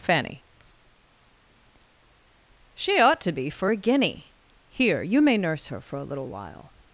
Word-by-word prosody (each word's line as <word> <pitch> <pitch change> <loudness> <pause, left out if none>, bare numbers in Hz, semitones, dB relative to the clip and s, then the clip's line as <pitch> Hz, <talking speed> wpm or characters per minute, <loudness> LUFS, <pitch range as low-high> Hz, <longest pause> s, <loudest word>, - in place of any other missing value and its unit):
Fanny. - - -1 2.3
She 395 0 +1
ought 320 +5 +6
to 175 - -1
be 135 -2 -6
for 190 +6 -2
a 225 - +2
guinea! 240 +6 0 0.4
Here, 255 -5 +1
you 220 - +1
may 290 -5 +5
nurse 160 -7 -2
her - - -11
for 140 - -12
a 140 - -9
little 135 -2 -9
while. 100 +1 -15
190 Hz, 145 wpm, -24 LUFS, -, 2.3 s, ought